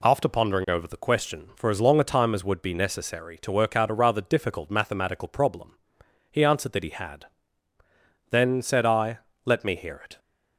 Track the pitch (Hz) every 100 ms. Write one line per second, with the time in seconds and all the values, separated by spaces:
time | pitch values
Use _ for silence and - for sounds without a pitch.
0 | 113 139 120 117 110 98 92 87 85 -
1 | - 120 - 78 73 - 113 101 120 151
2 | 143 131 117 104 95 92 92 85 98 -
3 | - 82 82 82 - 98 110 117 110 110
4 | 120 107 95 160 - 92 76 104 104 98
5 | 92 92 90 - 139 87 - _ _ _
6 | _ _ _ 151 147 147 120 98 82 -
7 | 87 73 - _ _ _ _ _ _ _
8 | _ _ _ 120 127 127 - 131 117 110
9 | 110 117 _ _ - 117 104 87 85 71
10 | - - _ _ _